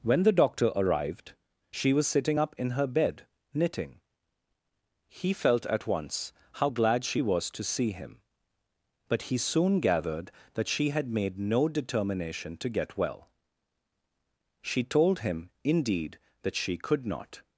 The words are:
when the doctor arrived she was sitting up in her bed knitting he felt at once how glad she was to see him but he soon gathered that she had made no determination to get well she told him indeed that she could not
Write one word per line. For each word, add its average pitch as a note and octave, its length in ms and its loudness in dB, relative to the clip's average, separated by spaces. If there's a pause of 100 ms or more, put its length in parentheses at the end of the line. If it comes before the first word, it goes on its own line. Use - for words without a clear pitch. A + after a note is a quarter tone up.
when C3 200 4
the G#3+ 80 6
doctor C#3+ 440 4
arrived D#2+ 580 0 (360)
she - 240 0
was C#3+ 140 2
sitting D3+ 340 0
up D3+ 220 0
in B2 140 -2
her C#3 140 0
bed B2+ 400 -2 (280)
knitting C#3 460 -2 (1080)
he - 240 -4
felt A#2+ 360 2
at - 180 -2
once E2 480 -4 (200)
how C#3+ 140 0
glad A#2+ 380 2
she - 180 -2
was F#2+ 300 0
to - 100 -10
see A2 300 -2
him C#2 280 -14 (880)
but - 220 -2
he B2 80 0
soon F#3 400 2
gathered E2+ 540 0 (220)
that A2 120 -2
she D3 240 -2
had D3 160 -2
made G2+ 320 -2
no A2+ 300 2
determination G2+ 880 -4
to - 120 -6
get F#2+ 300 -4
well C#2+ 300 -4 (1300)
she - 200 -2
told E3 380 2
him F2 300 -4 (120)
indeed A2+ 560 0 (240)
that G2 140 -4
she F2+ 200 -4
could C3+ 300 -4
not - 380 -8 (140)